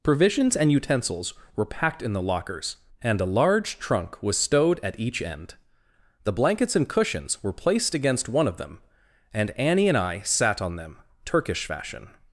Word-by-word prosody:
Provisions 200 - +4
and 150 -1 +4
utensils 120 -11 0 0.2
were 105 - 0
packed 160 +5 -2
in 115 -4 -4
the 95 -2 -3
lockers, 90 -2 -4 0.3
and 110 -4 +1
a 95 +1 -2
large 205 - +3
trunk - - -3
was 100 0 +1
stowed 145 +11 +4
at 110 - -6
each 115 +2 -3
end. - - -10 0.7
The - - -1
blankets 215 +4 +2
and - - +2
cushions 210 - -1
were 100 - -3
placed 215 - +1
against 135 -6 0
one 150 +5 +2
of 85 - -4
them, - - -12 0.5
and 105 -1 -1
Annie 170 - +3
and - - +4
I 90 +2 -2
sat 105 0 +2
on 90 -2 -4
them 80 -2 -14 0.3
Turkish - - -1
fashion. - - -10
125 Hz, 175 wpm, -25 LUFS, -, 0.7 s, Provisions